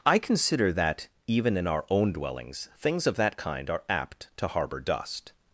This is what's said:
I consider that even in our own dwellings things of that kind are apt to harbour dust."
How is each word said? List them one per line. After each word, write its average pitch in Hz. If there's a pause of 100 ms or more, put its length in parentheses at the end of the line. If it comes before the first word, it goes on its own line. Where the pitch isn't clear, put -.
I 160
consider 147
that 82 (180)
even 113
in 90
our 78
own 101
dwellings 65 (100)
things 165
of 107
that 107
kind 69
are -
apt 76
to 98
harbour 71
dust." - (200)